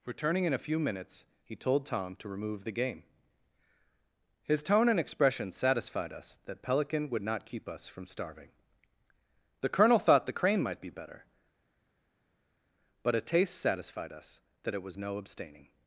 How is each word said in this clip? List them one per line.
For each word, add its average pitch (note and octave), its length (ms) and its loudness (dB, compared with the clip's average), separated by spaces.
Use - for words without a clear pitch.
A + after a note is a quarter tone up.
Returning D#3+ 420 -2
in D#3+ 80 2
a B2 40 0
few D#3 240 -2
minutes, G2 460 -4
he G#2+ 140 -10
told C3+ 280 0
Tom F#2+ 300 -4
to - 140 -10
remove G2+ 340 -6
the A2 80 -6
game. A#2 320 -4
His D3 220 0
tone A3 240 4
and G#3+ 100 4
expression B2+ 540 2
satisfied G#2 640 -2
us - 320 -16
that F#2+ 160 -10
pelican D3 480 -2
would A2+ 120 -2
not A2 240 -4
keep - 220 -8
us E2 220 -10
from F#2 180 -12
starving. D2+ 400 -10
The C3+ 100 0
colonel A3 300 6
thought C#3+ 260 6
the - 80 -4
crane G3 280 2
might F#2+ 180 -2
be F2 100 -10
better, D#2 360 -14
but A#2 120 2
a A2+ 60 2
taste F3 400 0
satisfied F#2 500 -4
us - 300 -16
that G#2 120 -4
it G2 80 -4
was F#2 140 -10
no G2+ 220 -6
abstaining. D#2 500 -12